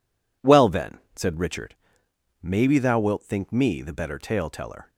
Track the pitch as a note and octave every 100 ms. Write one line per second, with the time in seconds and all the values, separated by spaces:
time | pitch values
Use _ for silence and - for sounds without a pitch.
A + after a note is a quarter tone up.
0 | _ _ _ _ B2+ C#3+ A#2 E2 A#1 -
1 | _ - F#2 D#2 E2+ - A1 _ _ _
2 | _ _ _ _ E2+ F#2+ C3 C#3+ B2+ A#2
3 | G#2 G2+ - G#2 F#2 A2+ C3+ C#2+ C#2+ D#2+
4 | D#2 C#2+ - A2 D#2 - A#1+ - -